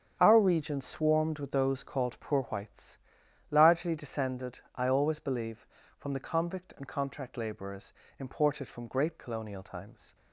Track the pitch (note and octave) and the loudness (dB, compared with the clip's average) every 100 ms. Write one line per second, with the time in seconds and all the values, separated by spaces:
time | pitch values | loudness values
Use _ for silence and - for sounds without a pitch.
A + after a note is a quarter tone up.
0 | _ _ F3+ A3+ G3 E3+ D3+ C#3+ - - | _ _ 6 8 6 2 0 -4 -4 0
1 | D#3 D#3 D#3 D3 C#3 C#3 C3+ C3+ - C#3 | 2 4 2 -4 -2 0 2 0 -4 -2
2 | B2 - - C#3 B2+ G#2 G#2+ - - - | -2 -4 -2 -2 0 -6 -6 -12 -12 -12
3 | _ _ _ _ _ D3+ D#3+ E3+ F3 D#3+ | _ _ _ _ _ 6 8 6 0 -4
4 | C#3 - C3 B2+ B2+ - _ - B2+ C3+ | -4 -2 -2 -2 -6 -10 _ -2 2 2
5 | D3 D3+ - B2+ A2+ A2 _ _ - _ | 2 -2 -2 -2 -4 -8 _ _ -20 _
6 | C#3+ C3+ - E3 E3+ F3+ - - - - | -6 -6 -2 -2 -2 -6 -10 -16 -8 -4
7 | C#3 - C3 - A2+ G#2 G2 G2 - _ | -4 -6 -10 -6 -6 -4 -8 -8 -12 _
8 | - _ C3+ - D3 - C3 - A#2+ C3 | -20 _ -12 2 2 2 -10 -10 -4 0
9 | D#3 - - A2+ A2 G2 F#2+ F2+ G#2 A2+ | -2 -2 -8 -6 -6 -8 -8 -10 -12 -16
10 | - _ _ | -20 _ _